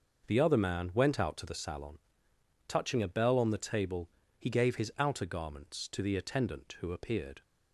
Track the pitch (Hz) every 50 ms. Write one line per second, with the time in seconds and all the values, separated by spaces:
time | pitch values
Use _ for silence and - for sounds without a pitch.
0 | _ _ _ _ _ - 107 120 156 170 151 113 98 90 87 87 87 90 90 113
1 | 131 147 135 - 95 78 78 - - 78 80 - - - 76 71 71 71 76 -
2 | _ _ _ _ _ _ _ _ _ _ _ _ _ - - - - - - 123
3 | 104 92 - 113 113 123 131 127 117 110 107 98 - - - 107 98 90 92 87
4 | 85 _ _ _ _ _ _ _ - 127 113 123 123 123 120 - 110 101 - -
5 | 143 147 127 - 101 85 - 87 82 78 73 69 73 - - - - - - -
6 | 95 101 98 92 - - - 135 127 95 - 67 - _ - - - 85 87 -
7 | - - 117 101 71 67 69 - _ _ _ _ _ _